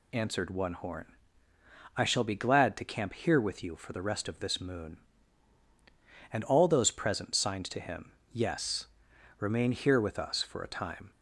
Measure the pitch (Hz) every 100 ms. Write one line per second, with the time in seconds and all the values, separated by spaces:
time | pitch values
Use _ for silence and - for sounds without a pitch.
0 | _ 120 110 - 90 92 92 87 90 82
1 | - _ _ _ _ _ - - - -
2 | 120 127 110 101 120 139 123 - - -
3 | 101 - - 156 104 - 90 80 - 85
4 | 98 104 - 85 98 - 90 87 80 80
5 | _ _ _ _ _ _ _ _ _ _
6 | _ - - 117 - 139 180 151 107 -
7 | 110 95 - - 104 95 92 95 90 82
8 | - _ _ 113 107 73 - - - _
9 | _ - - _ 101 117 120 120 143 135
10 | 101 - 78 - - - 87 - 90 82
11 | 98 _